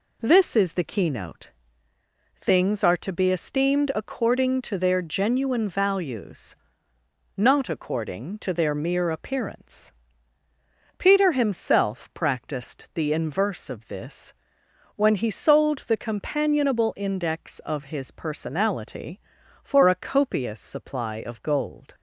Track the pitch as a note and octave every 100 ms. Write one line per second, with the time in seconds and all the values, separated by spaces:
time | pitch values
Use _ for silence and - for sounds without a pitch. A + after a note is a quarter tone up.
0 | _ _ A3+ F#4 F4+ A#3 F#3 - E3 -
1 | F3 B2 E2+ - - _ _ _ _ _
2 | _ _ _ _ - F#3 F#3 G#3 F#3 F3
3 | - F3 F#3 F#3 - C4+ C4+ C#4+ C#4+ B3+
4 | - - A3+ A#3+ C4 C4 - F#3 F3+ F#3
5 | E3 - G#3 B3+ C4+ B3 G#3+ G3 G3 G3
6 | D#3 A2 - C#3 - - _ _ _ _
7 | _ _ _ - A3+ C#4+ B3+ D#3+ - C3
8 | G#2 F#2 C#3 G#3 - E3+ D#3 D3 D#3+ F3+
9 | F3 D#3+ - C4+ F#3 - - - - _
10 | _ _ _ _ _ _ _ _ _ _
11 | F#4 G4 F#4+ C4 A3 F#3+ - G#3+ A2 -
12 | - - D#3 B2+ - C3 - - - -
13 | D3+ D#3 D#3+ C#3+ G3+ F#3 - A2+ - G2
14 | B2 - - _ _ _ _ _ _ -
15 | G#3+ G3+ A3+ - - D4+ D4+ D4 - A3
16 | - G#3 - D4+ D4+ D4 C#4+ A#3 A3+ -
17 | G3+ F#3+ E3 D#3+ - - - D3+ - D3
18 | C3 - D#3+ D3 C3+ D3 A3 C#3 G#2+ -
19 | A2 F3+ _ _ _ - - - F3+ F3+
20 | - C#4 C#4 D3+ B2 A2 - A#2+ - C3
21 | A2+ A2 A2+ A#2+ - C#3+ G#2 A#1+ - -